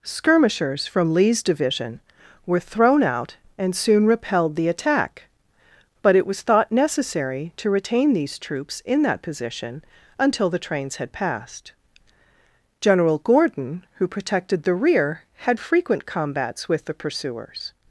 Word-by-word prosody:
Skirmishers 235 Hz, -, +2 dB
from 170 Hz, -4 st, +1 dB
Lee's 220 Hz, +6 st, +4 dB
division 130 Hz, -9 st, -2 dB, 0.5 s
were 180 Hz, 0 st, +2 dB
thrown 235 Hz, -, +4 dB
out, -, -, -3 dB, 0.2 s
and 185 Hz, -2 st, -3 dB
soon 215 Hz, +2 st, +4 dB
repelled 180 Hz, -8 st, +1 dB
the 165 Hz, -1 st, -1 dB
attack; 295 Hz, -, -1 dB, 0.7 s
but 195 Hz, -3 st, +6 dB
it 190 Hz, -, +5 dB
was 195 Hz, 0 st, -5 dB
thought 220 Hz, -1 st, +3 dB
necessary 170 Hz, -, -1 dB
to 215 Hz, -, -3 dB
retain 235 Hz, +8 st, +2 dB
these 145 Hz, -, -3 dB
troops 140 Hz, 0 st, -8 dB
in 270 Hz, +4 st, +1 dB
that 280 Hz, -, 0 dB
position 130 Hz, -1 st, -9 dB, 0.3 s
until 255 Hz, -8 st, +2 dB
the 180 Hz, -, -2 dB
trains 145 Hz, -6 st, -6 dB
had -, -, -8 dB
passed. -, -, -7 dB, 1.1 s
General 170 Hz, -6 st, +4 dB
Gordon, 180 Hz, -, +1 dB
who 185 Hz, -, 0 dB
protected 190 Hz, -3 st, -3 dB
the 185 Hz, -, +2 dB
rear, 175 Hz, -, +1 dB
had 245 Hz, -1 st, -1 dB
frequent 345 Hz, +3 st, 0 dB
combats 145 Hz, -6 st, -5 dB
with 160 Hz, -3 st, -1 dB
the 155 Hz, -, -7 dB
pursuers. 140 Hz, -6 st, -8 dB
185 Hz, 135 wpm, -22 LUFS, 150-230 Hz, 1.1 s, but